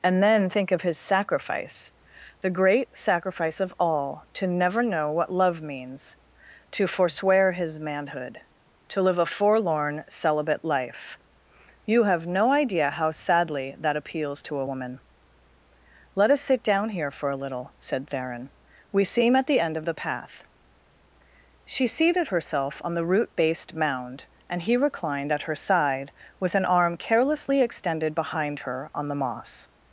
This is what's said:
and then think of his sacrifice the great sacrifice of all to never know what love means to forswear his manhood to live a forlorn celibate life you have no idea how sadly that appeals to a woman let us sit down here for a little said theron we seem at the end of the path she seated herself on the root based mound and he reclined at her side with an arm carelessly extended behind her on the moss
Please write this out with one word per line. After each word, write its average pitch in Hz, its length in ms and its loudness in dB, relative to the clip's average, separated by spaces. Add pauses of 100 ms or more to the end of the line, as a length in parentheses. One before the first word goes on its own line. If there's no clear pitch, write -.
and 185 200 4
then 208 260 4
think 196 220 0
of 175 100 2
his 175 160 -2
sacrifice - 920 -4 (500)
the 190 80 -2
great 190 480 2
sacrifice 175 600 -2
of 185 200 -4
all 151 540 0
to - 140 -4
never 180 340 2
know 165 300 0
what 160 200 0
love 180 300 2
means 131 560 -12 (540)
to 196 160 0
forswear 190 640 2
his 165 280 -6
manhood 143 640 -8 (460)
to 196 160 -2
live 185 160 4
a 170 80 4
forlorn 160 840 2
celibate 151 560 0
life 131 540 -4 (680)
you 226 200 4
have 170 200 2
no 190 260 2
idea 208 380 2
how 156 220 0
sadly 156 680 0
that 147 180 -2
appeals 147 460 -4
to - 160 -6
a 135 80 -2
woman 131 380 -6 (1120)
let 208 160 4
us 277 100 6
sit 262 220 2
down 208 280 0
here 160 200 -4
for - 180 -4
a 139 80 -2
little 131 400 -8
said 135 320 -4
theron 127 420 -6 (420)
we 196 100 4
seem 233 320 4
at 262 120 2
the 277 120 2
end 160 180 0
of 160 80 -6
the 165 140 -4
path - 460 -8 (1200)
she - 240 0
seated 339 400 2
herself 147 560 -2
on 170 100 -2
the 170 120 0
root 190 280 2
based 160 400 0
mound 135 520 -4 (220)
and 175 140 -4
he 226 140 2
reclined 147 560 0
at 147 100 -2
her 151 140 -4
side 143 560 0 (260)
with 185 160 -2
an 190 100 2
arm 175 320 4
carelessly 277 640 2
extended 160 540 0
behind 147 460 -2
her 131 340 -8
on 147 140 -4
the 143 80 -2
moss 120 520 -4 (240)